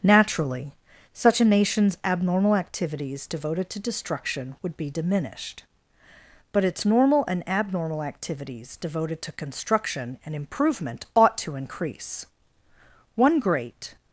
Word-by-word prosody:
Naturally, 160 -10 +5 0.4
such 235 0 +5
a 235 - +6
nation's 205 -2 +4
abnormal 185 +2 +2
activities 150 -7 -4
devoted 165 +3 -4
to 210 - -6
destruction 160 - -4
would 175 -4 -5
be 155 -3 -6
diminished; 175 +6 -3 0.9
but 200 -2 +3
its 185 +3 -1
normal 265 +7 +5
and 180 -2 -3
abnormal 180 -5 -2
activities 135 -4 -8
devoted 160 -1 -5
to 160 - -6
construction 140 - -3
and 155 - -8
improvement 150 - -2
ought 225 0 +7
to 155 - -4
increase. 135 -1 -6 0.9
One 285 +6 +6
great 145 - -3
175 Hz, 120 wpm, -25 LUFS, 145-205 Hz, 0.9 s, ought